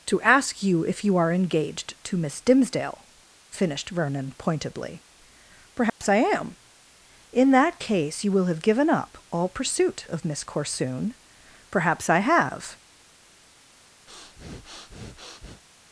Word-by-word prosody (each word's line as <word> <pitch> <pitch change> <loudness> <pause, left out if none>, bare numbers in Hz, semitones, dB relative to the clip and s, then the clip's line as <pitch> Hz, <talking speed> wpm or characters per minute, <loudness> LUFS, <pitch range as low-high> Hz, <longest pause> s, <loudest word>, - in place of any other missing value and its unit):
"To 195 - +1
ask 245 -1 +5
you 180 -4 +2
if 185 +2 -4
you 200 -2 +2
are 165 -1 +3
engaged 170 -4 -2
to 195 - -4
Miss 150 -5 -5
Dimsdale," 255 -2 +2 0.5
finished 160 -7 -3
Vernon 140 -6 -4
pointedly. 165 -6 -6 0.7
"Perhaps 230 -3 -1
I 200 - +6
am." 325 - +1 0.8
"In 255 +3 +5
that 285 +7 +5
case 170 -5 -2
you 200 - 0
will 195 -2 +3
have 165 -3 -3
given 265 - +3
up 325 - -1
all 175 +2 -2
pursuit 315 - -1
of 170 0 -8
Miss 150 -4 -5
Corsoon?" 145 - -4 0.6
"Perhaps - - +1
I - - +6
have." - - +1
190 Hz, 120 wpm, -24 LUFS, 160-240 Hz, 0.8 s, I